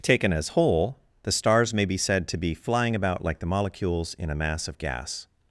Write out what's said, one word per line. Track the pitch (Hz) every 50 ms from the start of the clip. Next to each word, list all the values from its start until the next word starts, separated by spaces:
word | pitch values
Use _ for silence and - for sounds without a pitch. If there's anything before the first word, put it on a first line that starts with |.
Taken | - - 131 120 - 101 85
as | 78 76 -
whole, | - 170 170 147 92 80 87 120 135 _ _ _ _ _ -
the | 107
stars | 98 - - 113 110 117 120 113 113
may | 104 101
be | 92 95
said | 92 - - 98 95 80 -
to | -
be | 82 85 85 78
flying | - - - 117 120 120 117 113
about | 104 95 92 90 - -
like | 82 80 -
the | -
molecules | 85 92 101 101 98 - - 101 90 85 85 82 - -
in | - 85 78
a | 73
mass | 73 78 78 78 78 -
of | - 76
gas. | _ - 73 64 60 65 - - - - _ _ _ _ _